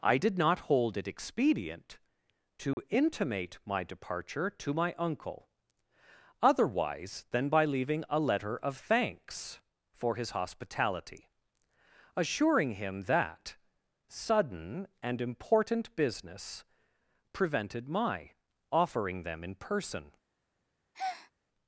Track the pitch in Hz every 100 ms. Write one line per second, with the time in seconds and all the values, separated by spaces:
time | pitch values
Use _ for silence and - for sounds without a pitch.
0 | 107 131 196 185 156 175 - 135 120 101
1 | 95 - - - 285 196 82 85 - -
2 | _ _ _ _ _ - 139 139 - 233
3 | 311 - 165 101 90 - - 98 90 92
4 | - 90 - 139 190 - - 147 170 -
5 | 170 143 - - _ _ _ _ _ _
6 | - - - _ 240 277 180 90 76 73
7 | 92 - - 120 139 156 156 135 131 156
8 | - 151 147 101 104 117 135 135 - 233
9 | 170 - - - - - _ _ _ _
10 | 120 110 117 98 92 - - - 117 90
11 | - - _ _ _ _ _ _ _ -
12 | - - 165 - 311 285 139 98 101 95
13 | 95 160 87 85 - - _ _ _ _
14 | _ - - 214 151 87 82 147 196 _
15 | 120 123 123 120 - 220 208 233 - -
16 | 139 - 85 92 - - - _ _ _
17 | _ _ _ - 180 139 104 120 127 180
18 | 233 92 76 _ _ _ _ 156 175 117
19 | 98 92 85 82 87 95 - 202 - 87
20 | 73 _ _ _ _ _ _ _ _ -
21 | 762 698 - _ _ _